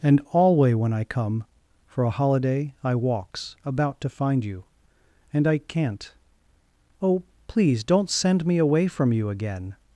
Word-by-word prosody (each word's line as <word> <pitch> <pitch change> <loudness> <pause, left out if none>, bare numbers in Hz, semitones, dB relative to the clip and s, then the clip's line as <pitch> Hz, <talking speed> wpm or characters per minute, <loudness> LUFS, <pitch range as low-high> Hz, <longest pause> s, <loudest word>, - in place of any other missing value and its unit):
And 140 -1 +6
alway 170 -8 +6
when 115 0 0
I 110 0 -2
come 110 -2 -4 0.4
for 125 - -2
a 120 - +1
holiday 135 +2 0
I 130 -1 0
walks 120 -5 -4
about 140 0 -2
to 140 - -3
find 135 0 -1
you, 95 -3 -9 0.7
and 150 0 +2
I 155 -1 +3
can't. 145 -8 -5 0.9
Oh, 185 -1 +1 0.2
please 145 - +2
don't 185 - +2
send 185 -2 +2
me 175 0 +2
away 160 +2 +3
from 140 -8 0
you 110 -2 -1
again! 100 -2 -7
135 Hz, 155 wpm, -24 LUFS, 115-155 Hz, 0.9 s, And